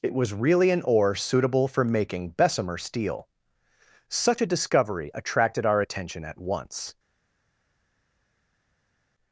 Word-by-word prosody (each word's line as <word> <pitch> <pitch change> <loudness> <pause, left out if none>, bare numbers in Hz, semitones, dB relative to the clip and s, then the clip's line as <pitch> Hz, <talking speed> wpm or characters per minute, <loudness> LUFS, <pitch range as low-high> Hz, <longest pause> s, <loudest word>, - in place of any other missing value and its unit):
It - - -3
was 125 -5 -1
really 175 - +4
an 175 -1 +1
ore 100 -7 +3
suitable 130 +6 +1
for 135 0 0
making 100 -6 -2
Bessemer 85 +1 +1
steel. - - -6 0.8
Such 240 0 +1
a 230 - +2
discovery 105 - 0
attracted 115 0 0
our 105 -1 +4
attention 90 -5 -6
at 75 -1 -12
once. - - -7
115 Hz, 115 wpm, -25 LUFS, 95-130 Hz, 0.8 s, really